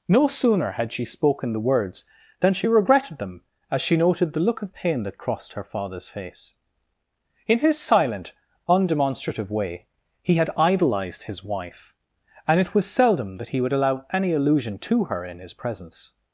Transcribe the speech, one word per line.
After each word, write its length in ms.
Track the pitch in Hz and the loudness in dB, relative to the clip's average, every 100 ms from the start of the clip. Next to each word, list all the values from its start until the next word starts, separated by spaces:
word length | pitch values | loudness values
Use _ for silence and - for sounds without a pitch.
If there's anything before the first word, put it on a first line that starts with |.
| - | 4
No 200 | 208 294 | 4 4
sooner 440 | - 247 202 113 | 2 2 2 0
had 200 | 104 117 | -4 -6
she 140 | - | -4
spoken 480 | 120 - 147 139 127 | -6 0 0 2 -4
the 60 | 110 | -2
words 460 | 113 131 98 - - _ _ _ | 2 0 0 -8 -14 _ _ _
than 140 | 185 | 2
she 140 | 190 233 | 2 4
regretted 520 | 226 190 269 - 147 | 4 6 2 2 -10
them 220 | 98 90 _ _ _ | -10 -10 _ _ _
as 120 | 139 | -4
she 160 | - 165 | 0 4
noted 360 | 175 175 165 | 4 2 0
the 60 | 151 | 0
look 220 | 190 226 | -2 -2
of 120 | 196 | -10
pain 300 | - 175 139 | -4 -4 -2
that 140 | 98 - | -4 -6
crossed 360 | - 110 - | -6 -6 -6
her 100 | - | -10
father's 440 | 95 107 98 90 - | -8 -8 -6 -8 -10
face. 480 | 104 90 - - _ _ _ _ _ _ _ _ _ - | -10 -10 -8 -10 _ _ _ _ _ _ _ _ _ -2
In 120 | 233 | 2
his 200 | 311 302 | 2 2
silent, 540 | - 214 143 101 87 _ _ _ - | 4 4 2 -4 -10 _ _ _ 0
undemonstrative 840 | 185 185 151 139 127 - 135 95 | 2 2 0 0 -2 -6 -6 -4
way 340 | 107 95 85 _ _ _ _ | -4 -4 -8 _ _ _ _
he 140 | - | 0
had 140 | 165 160 - | 2 0 2
idolized 680 | 165 190 156 101 92 - | 2 4 2 0 -4 -8
his 200 | - 92 | -10 -10
wife, 500 | 95 98 87 - - _ _ _ _ - - | -6 -6 -6 -14 -20 _ _ _ _ -8 2
and 120 | 165 | 2
it 140 | 180 | 4
was 160 | 208 185 | 2 2
seldom 480 | - 247 170 101 95 | 4 4 2 -2 -8
that 120 | 113 | -6
he 100 | 131 | -2
would 120 | 123 | 0
allow 340 | 135 135 135 - | 2 2 -2 -4
any 200 | 185 190 | -2 0
allusion 460 | 156 143 151 113 95 | 2 4 2 0 -8
to 280 | - 240 185 | 0 0 0
her 180 | 90 | -4
in 140 | 90 87 | -6 -12
his 140 | 92 | -14
presence. 600 | - 120 110 85 - - _ _ | -8 -8 -6 -10 -14 -16 _ _